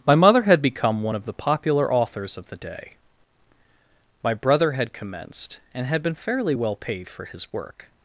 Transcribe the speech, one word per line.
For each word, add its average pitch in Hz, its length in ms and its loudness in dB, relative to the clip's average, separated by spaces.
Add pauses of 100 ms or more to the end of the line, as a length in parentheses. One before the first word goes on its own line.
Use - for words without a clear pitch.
My 147 100 6
mother 208 280 8
had 185 200 6
become 113 400 0
one 110 120 -2
of 104 120 -6
the 107 80 -6
popular 143 600 0
authors 110 440 -2
of 90 100 -16
the - 80 -12
day. - 380 -14 (1300)
My 117 120 2
brother 147 380 2
had 131 200 -4
commenced, - 640 -12 (160)
and 127 140 -4
had 151 160 -2
been 165 100 -2
fairly 220 400 -2
well 113 240 0
paid 92 340 -8
for 90 160 -14
his - 280 -10
work. - 340 -10 (160)